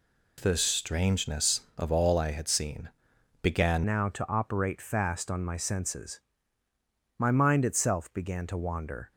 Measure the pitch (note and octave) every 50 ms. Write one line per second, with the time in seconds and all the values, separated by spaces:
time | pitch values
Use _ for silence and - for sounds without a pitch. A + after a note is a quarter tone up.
0 | _ _ _ _ _ _ _ - - G2 F2 - - - - - - - D#2+ D#2+
1 | F2+ F#2+ F#2+ F#2 - - D#2 D2+ - - - - - _ _ - E2 D#2 D#2+ E2
2 | F2 F2 F2 E2+ D#2 D#2 D2 D#2 F2 - - - D#2 D2 C#2+ - E2 - _ _
3 | _ _ _ _ _ _ _ _ - F#2 E2 - F2 E2+ E2+ D#2+ E2+ G#2+ G#2+ G#2+
4 | G2+ G2+ - - - - G#2 A2 A2 _ G#2+ G2 F#2+ F#2+ - - - - - G#2+
5 | G2 F2 E2+ - - - F#2 F2+ F2+ F2 E2+ E2+ - - G#2 F#2 F2+ - - C2+
6 | - - - - _ _ _ _ _ _ _ _ _ _ _ _ _ _ _ _
7 | _ _ _ - A#2+ A#2+ B2 C3+ C#3 C#3+ D3 C#3+ B2+ A2 - - - B2 G2 E2+
8 | - - _ G2+ F2+ F#2+ F#2 F2+ F2 E2+ F#2+ F2 E2+ F2 E2+ E2 D#2+ C#2+ C#2 A#1+
9 | A#1+ - _